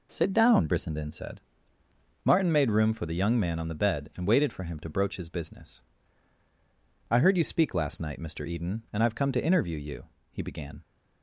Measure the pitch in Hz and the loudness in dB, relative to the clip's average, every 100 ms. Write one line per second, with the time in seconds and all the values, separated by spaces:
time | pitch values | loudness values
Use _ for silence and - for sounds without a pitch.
0 | _ - 202 196 233 208 80 85 - 76 | _ -2 2 4 6 6 4 2 0 -2
1 | 76 - - - _ _ _ _ _ _ | -4 -6 -10 -10 _ _ _ _ _ _
2 | _ _ - 180 180 156 135 107 110 110 | _ _ 2 2 4 2 4 4 2 0
3 | 80 85 101 120 87 82 82 78 101 76 | -2 0 2 2 0 0 -4 0 0 0
4 | 73 - 90 120 143 - 85 80 85 98 | -6 -4 2 2 2 -4 -6 -6 -6 -2
5 | 98 - 82 87 80 - - - _ _ | -2 -4 -6 -6 -8 -12 -16 -18 _ _
6 | _ _ _ _ _ _ _ _ _ _ | _ _ _ _ _ _ _ _ _ _
7 | _ 120 170 185 151 - 156 90 73 - | _ 2 4 2 0 0 0 0 -2 -4
8 | 78 67 80 - 76 82 85 110 - 104 | -6 -4 -6 -6 -4 -4 -4 -4 -4 0
9 | 113 - 139 127 156 185 87 78 73 62 | 0 0 -2 0 2 0 0 -4 -4 -8
10 | - _ _ - 85 78 71 76 - _ | -12 _ _ -8 -6 -6 -10 -12 -18 _
11 | _ _ | _ _